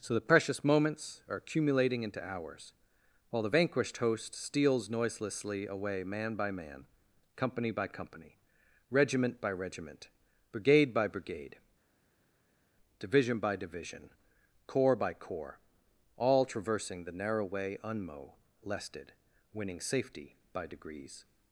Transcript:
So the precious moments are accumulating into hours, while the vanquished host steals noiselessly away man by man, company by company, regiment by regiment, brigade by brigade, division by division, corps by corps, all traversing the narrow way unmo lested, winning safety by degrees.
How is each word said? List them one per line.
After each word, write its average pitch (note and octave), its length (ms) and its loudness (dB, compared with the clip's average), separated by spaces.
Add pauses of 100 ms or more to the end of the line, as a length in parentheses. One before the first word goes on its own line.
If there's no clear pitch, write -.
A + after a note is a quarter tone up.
So - 140 -2
the A2 60 4
precious - 420 6
moments D3+ 640 4
are G2+ 80 -4
accumulating C3 640 2
into G2+ 260 -6
hours, E2+ 460 -10 (560)
while A#2 140 0
the G#2 120 0
vanquished D3 440 2
host A2+ 360 0
steals C3 540 0
noiselessly G#2 800 -4
away G2 380 -4
man G#2+ 320 -4
by G2+ 160 -2
man, D2+ 340 -10 (500)
company A#2+ 340 0
by G2+ 160 -2
company, D#2+ 520 -14 (520)
regiment B2+ 520 2
by G#2 100 0
regiment, F2+ 560 -8 (440)
brigade C3 420 6
by A2 140 2
brigade, D#2+ 500 -10 (1400)
division A#2+ 400 2
by G2+ 160 0
division, F2 560 -10 (560)
corps C3 280 4
by G2+ 200 -2
corps, D2+ 440 -10 (580)
all C3 280 4
traversing F#2+ 600 -4
the F2 80 -10
narrow G#2 340 -2
way G2 380 -4
unmo F2+ 480 -8 (340)
lested, F2 440 -8 (420)
winning G2 280 -6
safety - 540 -4 (180)
by F2+ 140 -6
degrees. D2+ 600 -14 (260)